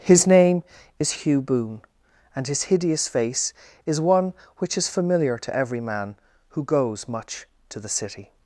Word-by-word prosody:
His 180 -1 +8
name 180 -2 +7 0.3
is 150 -1 0
Hugh 140 -3 0
Boone, 115 -4 -3 0.5
and 135 -1 -5
his 145 -1 0
hideous 175 -5 +1
face 120 +3 -1 0.3
is 155 -1 -1
one 185 +2 +3 0.2
which 185 +2 -3
is 190 -3 +1
familiar 175 -9 0
to - - -8
every 125 -2 -2
man 105 -3 -6 0.3
who 155 - -6
goes 130 -8 -1
much 115 -2 -9 0.2
to - - -11
the - - -13
City. - - -5
145 Hz, 165 wpm, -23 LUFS, 120-180 Hz, 0.5 s, His